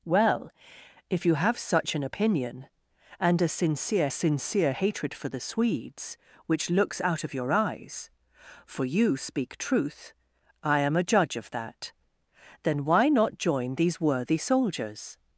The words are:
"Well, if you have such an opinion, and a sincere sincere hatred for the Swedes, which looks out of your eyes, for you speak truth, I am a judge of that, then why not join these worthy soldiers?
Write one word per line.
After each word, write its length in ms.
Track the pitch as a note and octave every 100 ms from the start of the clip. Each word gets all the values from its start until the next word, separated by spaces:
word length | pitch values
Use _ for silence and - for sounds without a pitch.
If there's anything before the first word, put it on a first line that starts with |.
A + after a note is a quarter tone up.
"Well, 460 | - F#3 A3 B2+ - _ - - - - _
if 160 | F3
you 100 | F3
have 220 | D3+ F#3+ A#3
such 360 | - E3 -
an 80 | D3+
opinion, 640 | C3+ - A3 F3 B2 B2+ C3 _ _ _ _ -
and 220 | F3 F3
a 60 | E3
sincere 600 | - E3 D3 - G3+ C#3+
sincere 640 | - E3 D3 - G#3 D3+
hatred 420 | C3 - - D3
for 140 | - C3
the 120 | B2+
Swedes, 760 | - - A#3 C#3 - - - - _ - -
which 240 | D#3+ -
looks 300 | F3+ G3+ -
out 240 | F3+ D#3+
of 100 | D3+
your 180 | C3+ B2+
eyes, 580 | F#3 G3+ - - - - _ _ _ - - -
for 200 | - C3
you 300 | E3+ A#3 C3+
speak 420 | - - B2+ -
truth, 560 | - B3 - - - _ _ _ _ _
I 180 | D3+ D3
am 160 | C#3+ D#3+
a 80 |
judge 320 | F3+ G#3+ D#3 A#2
of 140 | -
that, 420 | A#2+ A2+ - - _ _ _ _ _ - -
then 220 | E3 D3
why 240 | C#3 F3 C4+
not 300 | C4+ G#3+ -
join 360 | F#3 C#3 B2
these 260 | C3 E3+ -
worthy 380 | D#3 B2+ B2 D#3+
soldiers? 800 | - C4 A#3+ - A2 G#2+ - - _